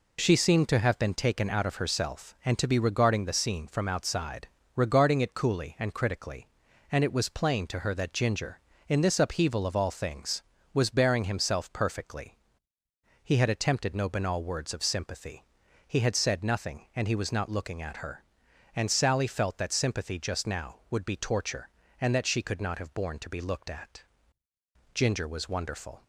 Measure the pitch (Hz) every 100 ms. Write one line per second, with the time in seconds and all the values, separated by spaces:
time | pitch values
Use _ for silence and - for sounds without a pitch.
0 | _ - - 165 - 165 147 127 123 110
1 | 107 98 127 - 101 104 98 - 87 -
2 | 73 - - - 131 123 127 123 113 104
3 | 117 110 92 - - 87 78 - 98 90
4 | - 92 78 62 - _ _ - 120 135
5 | 139 143 120 - 131 92 80 - 107 -
6 | 120 90 - 67 - _ _ _ _ 143
7 | 143 127 - - 156 123 87 90 107 92
8 | 90 - 120 101 82 - _ _ - 147
9 | 180 - 151 - 165 113 92 101 95 -
10 | 92 71 - - _ _ _ 139 127 -
11 | 127 123 95 98 - 92 - - 98 -
12 | - 73 - _ _ _ _ _ _ _
13 | _ _ - 135 120 107 - 131 92 101
14 | 98 104 95 87 85 85 78 85 - 101
15 | 82 87 80 76 _ _ _ _ _ 143
16 | 120 - - 95 107 120 - 73 - -
17 | 107 110 98 110 101 104 - 82 78 -
18 | 80 - _ _ _ _ _ - 110 -
19 | 135 131 135 - 98 - 92 - 135 107
20 | - 90 - 90 - 92 69 - _ 117
21 | 98 98 - 107 - - - _ _ _
22 | 123 127 - 131 - 92 98 85 85 -
23 | 92 76 - 87 90 90 - 76 - -
24 | _ _ _ _ _ _ _ _ _ -
25 | 123 95 78 80 - 92 80 71 - -